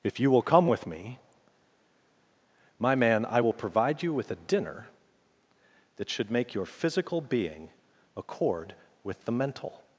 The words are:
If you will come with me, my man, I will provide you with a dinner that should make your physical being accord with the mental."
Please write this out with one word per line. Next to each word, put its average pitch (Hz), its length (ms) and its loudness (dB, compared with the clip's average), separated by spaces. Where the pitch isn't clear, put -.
If - 160 -4
you 131 120 4
will 127 100 6
come 170 240 6
with 117 220 0
me, 92 320 -12
my 127 160 2
man, 113 300 4
I 117 160 2
will 117 160 4
provide 123 480 0
you 170 100 -2
with 127 200 -4
a - 40 -4
dinner 78 520 -4
that 101 120 -6
should 107 220 -4
make 120 240 -2
your 95 100 -2
physical 170 560 -4
being 82 480 -4
accord 95 580 -4
with 98 220 -10
the 117 60 -4
mental." 135 520 -6